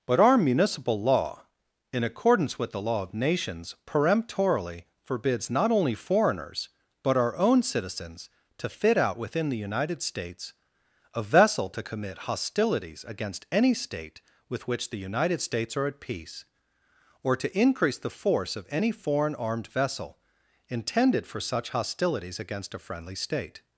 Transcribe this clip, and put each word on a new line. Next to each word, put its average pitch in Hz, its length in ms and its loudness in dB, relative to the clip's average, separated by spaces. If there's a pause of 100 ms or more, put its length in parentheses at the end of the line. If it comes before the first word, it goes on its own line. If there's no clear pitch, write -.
But 123 140 4
our 247 180 8
municipal 139 600 2
law, 107 460 2 (480)
in 123 100 0
accordance 170 540 2
with 117 140 -2
the 101 100 -6
law 110 220 -2
of 92 100 -10
nations, 110 640 -4 (100)
peremptorily 151 1000 0 (160)
forbids 123 460 -2
not 165 220 2
only 180 220 2
foreigners, 107 760 0 (340)
but 135 140 4
our 120 200 2
own 139 240 6
citizens, 90 680 -6 (280)
to - 120 -4
fit 214 280 2
out 110 200 2
within 151 320 -2
the 123 80 0
United 117 440 -2
States - 520 -8 (600)
a 117 80 -4
vessel 117 480 4
to 110 140 -8
commit 104 480 -8
hostilities 110 760 -2
against 104 460 -8
any 233 220 4
state - 480 -8 (260)
with - 200 -6
which 120 220 -4
the 113 80 -8
United 120 440 -2
States 117 340 -4
are 139 120 -2
at 143 140 -8
peace, - 440 -10 (800)
or 127 120 4
to - 220 -4
increase 226 400 2
the - 120 -6
force 117 460 0
of 98 140 -10
any 202 220 0
foreign 147 440 -2
armed 113 320 -4
vessel 131 500 -4 (520)
intended 127 580 2
for 104 140 -8
such - 300 -4
hostilities 113 680 -2
against 101 360 -8
a 92 40 -10
friendly 87 360 -10
state. - 480 -6 (140)